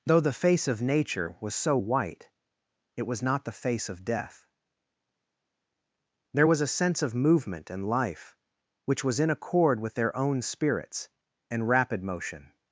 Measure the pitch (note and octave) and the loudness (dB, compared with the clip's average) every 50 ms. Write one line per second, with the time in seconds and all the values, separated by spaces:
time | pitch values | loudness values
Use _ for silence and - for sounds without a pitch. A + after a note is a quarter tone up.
0 | _ - D#3+ E3+ D3 D3 B2+ - - F3+ F3+ E3+ - C#3+ A#2+ G#2+ A#2+ C3 C#3+ D#3 | _ 4 4 4 4 2 0 2 2 4 4 4 2 -2 -2 0 0 0 2 0
1 | D3 - - F#2+ F2 E2 F#2 _ G#2+ G#2 - - - E3 C#3+ B2+ G2 G#2 B2 C3+ | 0 0 -2 -4 -4 -4 -6 _ -8 -6 -6 -2 0 0 0 0 0 0 0 0
2 | G#2+ E2+ - _ - _ _ _ _ _ _ _ _ _ _ _ _ _ _ - | -2 -4 -8 _ -20 _ _ _ _ _ _ _ _ _ _ _ _ _ _ -6
3 | A2+ G#2+ B2 G#2 B2+ C3 C3+ C3+ _ A#2 - - - B2+ A#2+ A2 - - F#2+ E2+ | -4 -4 -4 -2 0 -2 -2 -2 _ -8 -12 -6 -4 -2 -2 -2 -4 -8 -10 -8
4 | F#2+ G#2+ A#2 - - - - - _ _ _ _ _ _ _ _ _ _ _ _ | -4 -4 -4 -4 -4 -8 -16 -20 _ _ _ _ _ _ _ _ _ _ _ _
5 | _ _ _ _ _ _ _ _ _ _ _ _ _ _ _ _ _ _ _ _ | _ _ _ _ _ _ _ _ _ _ _ _ _ _ _ _ _ _ _ _
6 | _ _ _ _ _ _ - C#3 D3+ E3 E3 C#3+ D3+ C3 - - F3+ F3+ F3 - | _ _ _ _ _ _ 2 4 6 6 6 4 2 -2 0 0 0 0 0 0
7 | D#3 B2 A2+ A#2+ C3 D3+ E3+ D#3 B2+ G#2 F2+ D#2 D#2 - F#2 F#2+ G2 G#2 A2+ C3 | -2 -2 0 2 4 4 4 4 2 -2 -8 -8 -8 -10 -8 -6 -4 -2 0 0
8 | B2+ G2+ D#2 - - - _ _ _ _ _ _ _ _ _ _ _ - C#3 - | 0 -2 -4 -10 -16 -20 _ _ _ _ _ _ _ _ _ _ _ -4 -4 0
9 | - C3 A#2 A#2 D#3 D#3+ D3+ _ - - - F3 E3+ D3 B2+ A2 A2 A2 _ A#2+ | 0 -2 0 2 0 0 0 _ -6 -2 2 4 4 4 2 0 -2 -6 _ 0
10 | A#2 A2 - B2+ C3+ C#3+ C#3 B2+ A#2 - - _ D3+ D3 A#2 E2+ - _ - - | 0 0 0 0 0 0 0 -2 -4 -6 -4 _ 0 0 0 -2 -4 _ -12 -14
11 | - - _ _ _ _ _ _ _ _ A#2 A#2 A2+ A2+ B2 C3 B2+ - A#2 F#2+ | -14 -14 _ _ _ _ _ _ _ _ -4 -4 0 2 2 2 2 2 -2 -4
12 | F#2 G2 F#2 E2+ - - F2 D2+ C#2+ C#2+ _ _ _ _ | -4 -4 -6 -6 -8 -10 -12 -14 -18 -20 _ _ _ _